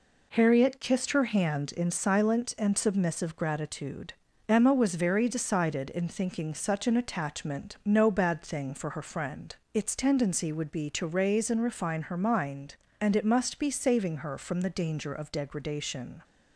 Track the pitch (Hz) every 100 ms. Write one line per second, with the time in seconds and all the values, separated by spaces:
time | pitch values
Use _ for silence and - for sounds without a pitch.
0 | _ _ _ - 226 233 262 - - 254
1 | - 285 240 208 170 147 143 - 175 -
2 | 208 196 214 233 247 - 208 202 214 196
3 | 175 - 170 - 160 151 151 - 139 131
4 | 170 - _ _ - 226 247 269 220 165
5 | 175 202 240 247 - 190 160 147 135 -
6 | 175 - 185 - 156 151 - 202 247 233
7 | - - 151 - 151 139 202 - 202 214
8 | 220 202 180 160 - 151 135 147 156 -
9 | - 180 139 151 170 - _ 220 - -
10 | 269 277 214 170 160 156 156 165 147 -
11 | 165 175 196 208 214 226 240 - 170 160
12 | 156 175 208 226 143 139 139 - _ _
13 | 208 202 208 247 - - 294 - 269 240
14 | 185 156 156 139 - 180 185 175 165 151
15 | 147 139 - - 143 151 147 147 - 135
16 | - 165 - _ _